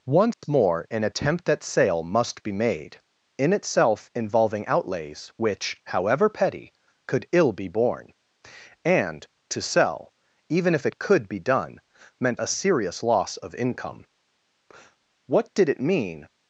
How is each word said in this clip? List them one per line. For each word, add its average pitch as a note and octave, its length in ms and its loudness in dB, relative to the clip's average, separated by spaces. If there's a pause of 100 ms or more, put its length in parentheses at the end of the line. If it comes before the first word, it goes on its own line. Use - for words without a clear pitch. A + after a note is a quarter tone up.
Once F#3+ 400 2
more F#2+ 420 2
an A2 140 -2
attempt C#3+ 440 -2
at D3+ 140 0
sale F#2+ 400 2
must G2+ 400 -2
be G#2+ 100 -6
made, G2 460 -2 (400)
in D3 160 2
itself D#3+ 640 0
involving A2 500 0
outlays F2+ 720 -6
which, - 480 -4
however A2+ 420 0
petty, F3+ 460 -4 (320)
could - 260 -2
ill E3+ 200 4
be F#2+ 160 -8
borne; F2 440 -2 (720)
and G#2 440 0 (200)
to - 140 -6
sell, - 500 0 (380)
even F3 240 2
if C#3+ 140 0
it A2 120 -2
could D3 300 2
be G#2 120 -6
done, E2 380 -2 (400)
meant B2 220 0
a A2+ 100 -4
serious B2 540 -2
loss A2 360 0
of - 180 -12
income. A#2 480 -6 (1200)
'What F3+ 260 0
did - 160 4
it - 100 0
mean G#2 480 -2 (220)